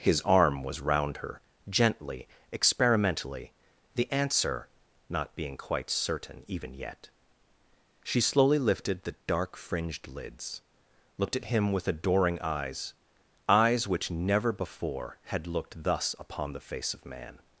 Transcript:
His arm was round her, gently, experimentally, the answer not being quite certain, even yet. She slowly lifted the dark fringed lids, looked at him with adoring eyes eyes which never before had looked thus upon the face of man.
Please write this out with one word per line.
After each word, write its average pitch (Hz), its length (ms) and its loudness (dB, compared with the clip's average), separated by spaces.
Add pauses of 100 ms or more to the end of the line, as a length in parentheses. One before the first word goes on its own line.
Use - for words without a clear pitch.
His 80 200 4
arm 80 420 6
was 71 180 -6
round 73 360 2
her, - 260 -10 (260)
gently, 85 580 0 (240)
experimentally, 101 1000 2 (400)
the - 180 0
answer 135 560 0 (420)
not 78 260 -4
being 69 220 -6
quite - 340 -4
certain, 65 560 -4
even 65 260 -6
yet. 65 360 -12 (920)
She - 160 0
slowly 139 380 4
lifted 101 460 0
the - 100 -6 (140)
dark 90 280 -2
fringed 82 520 -6
lids, 64 560 -12 (560)
looked 98 160 0
at 123 100 -4
him 104 260 2
with 95 160 0
adoring 90 540 2
eyes 73 540 -6 (520)
eyes 113 400 6
which 92 220 0
never 101 420 2
before 71 760 -6
had 85 200 -4
looked 82 380 -4
thus 85 340 0
upon 71 360 -6
the 69 60 -8
face - 360 -6
of - 100 -20
man. 64 320 -12 (240)